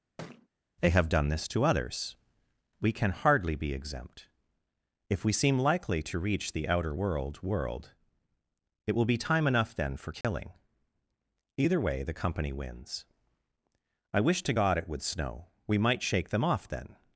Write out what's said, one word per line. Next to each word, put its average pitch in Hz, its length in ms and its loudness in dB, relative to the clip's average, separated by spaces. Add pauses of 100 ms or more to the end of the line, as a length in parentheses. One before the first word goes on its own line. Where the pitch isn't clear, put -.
(800)
They 87 100 4
have 85 180 4
done 76 180 4
this 80 220 0
to 110 160 0
others; 80 500 -2 (640)
we 110 140 2
can 104 180 0
hardly 92 440 2
be 73 180 -4
exempt. 67 560 -10 (800)
If - 160 -2
we 110 80 4
seem 139 260 4
likely 131 440 0
to - 160 -4
reach 95 340 -2
the 78 160 -4
outer 85 260 0
world 73 500 -4
world, 71 520 -4 (920)
it 104 80 0
will 117 120 2
be 117 100 2
time 160 300 2
enough 120 280 2
then 69 220 -2
for - 160 -10
killing. - 400 -4 (1080)
Either 170 220 2
way, 69 220 0
the 78 180 -4
Company 80 320 -2
wins. 62 540 -10 (1080)
I 104 80 2
wish 156 220 2
to 135 120 0
God 98 260 4
it 82 100 -4
would 73 140 -4
snow. 67 460 -6 (200)
We 107 100 4
might 120 240 2
shake - 280 0
them 110 160 0
off 160 240 0
then." - 260 -8 (200)